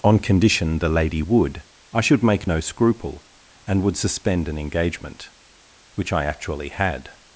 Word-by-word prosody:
On 105 +1 +6
condition 90 -6 +3
the 85 - 0
lady 80 0 0
would, 75 - +1 0.3
I 115 - +1
should 120 +2 +4
make 105 -4 +2
no 85 -4 0
scruple; 115 +8 -1 0.4
and 95 -1 +1
would 100 -3 0
suspend 85 -3 -1
an 75 - -6
engagement: 85 +3 -5 0.6
which - - -4
I - - +1
actually 70 -1 -6
had. - - -3
85 Hz, 155 wpm, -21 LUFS, 80-105 Hz, 0.6 s, On